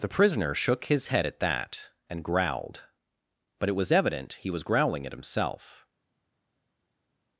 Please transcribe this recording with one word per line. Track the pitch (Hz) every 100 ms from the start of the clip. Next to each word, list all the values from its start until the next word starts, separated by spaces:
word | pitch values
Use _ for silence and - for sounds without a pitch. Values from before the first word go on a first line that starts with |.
The | 104 -
prisoner | 202 139 76
shook | 73 - 123
his | - 147 -
head | 123
at | 73 -
that, | 87 65 - - - _ _
and | 85
growled | 80 90 85 64 50 - - _ _ _ _ _ _ _
but | 98
it |
was | 98 92
evident | 175 147 71 65
he | - 95
was | 85
growling | 85 117 147 78
at | 67
himself. | - - - 80 - - - _ _ _ _ _ _ _ _ _ _ _ _ _ _ _